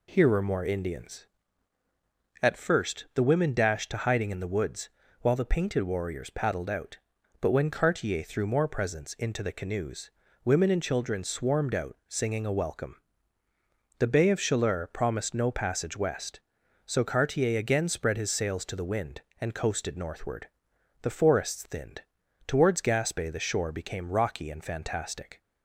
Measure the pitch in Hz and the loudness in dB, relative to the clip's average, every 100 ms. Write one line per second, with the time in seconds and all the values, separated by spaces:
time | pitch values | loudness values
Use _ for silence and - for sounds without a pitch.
0 | - - 147 104 98 92 87 98 92 76 | 2 6 6 6 2 0 0 -2 -2 -6
1 | - - _ _ _ _ _ _ _ _ | -10 -20 _ _ _ _ _ _ _ _
2 | _ _ _ - 123 - - 156 90 - | _ _ _ 0 0 0 0 0 0 -10
3 | - - 127 170 165 120 110 107 - 110 | -4 0 4 4 2 2 2 2 -4 -2
4 | 123 123 104 92 90 98 95 - - _ | 2 2 0 -4 -2 0 0 -4 -14 _
5 | _ _ 120 127 123 - 190 135 92 90 | _ _ 0 0 2 2 4 0 0 -2
6 | 85 69 64 - 110 92 90 98 78 - | -2 -6 -10 -2 -2 -2 -4 -6 -8 -18
7 | _ _ _ _ - 131 151 - 165 170 | _ _ _ _ 2 4 2 2 2 2
8 | 107 85 - - 104 127 151 - 92 85 | -2 -2 -2 -2 0 0 0 0 -4 -4
9 | 69 - 113 110 98 - 95 104 73 - | -12 -6 -6 -4 -6 -6 -6 -4 -6 -10
10 | - _ _ _ 120 147 190 180 - 123 | -16 _ _ _ 2 4 4 2 2 -2
11 | 120 101 87 - 123 147 147 101 69 - | 0 -4 -4 -4 0 0 0 -2 -4 -12
12 | _ - 113 110 110 98 82 - 69 58 | _ -4 -2 -2 0 0 -2 -4 -12 -12
13 | _ _ _ _ _ _ _ _ _ _ | _ _ _ _ _ _ _ _ _ _
14 | 120 143 185 196 - 127 117 90 85 - | 2 4 4 4 2 2 2 2 -4 0
15 | 120 110 - 117 120 - 98 92 80 104 | 0 0 -2 0 0 0 -4 -4 -6 -4
16 | 98 71 - - _ _ _ _ - - | -4 -4 -12 -14 _ _ _ _ -2 0
17 | 120 127 147 - 123 113 113 139 170 - | 2 2 0 0 0 0 2 0 0 0
18 | 117 107 104 - 104 95 - 90 87 107 | 0 0 -2 -2 -2 -2 -6 -6 -4 -4
19 | 76 67 _ _ 117 - 113 104 98 80 | -6 -12 _ _ -8 0 0 0 -6 -6
20 | 85 76 - 57 - _ _ _ _ _ | -8 -8 -8 -8 -12 _ _ _ _ _
21 | 120 - 160 120 - - - 82 62 - | -6 4 6 6 2 -10 -8 -10 -10 -16
22 | _ _ _ _ - 135 175 180 - 113 | _ _ _ _ -2 4 6 4 0 0
23 | 113 - 82 78 - 104 82 82 - 98 | 0 -4 -6 -4 -2 -2 -2 -6 -8 -8
24 | 87 101 113 - 76 76 - 82 - 85 | -2 0 0 -2 -10 -8 -8 -8 -6 -6
25 | 78 - - - _ _ | -6 -12 -14 -20 _ _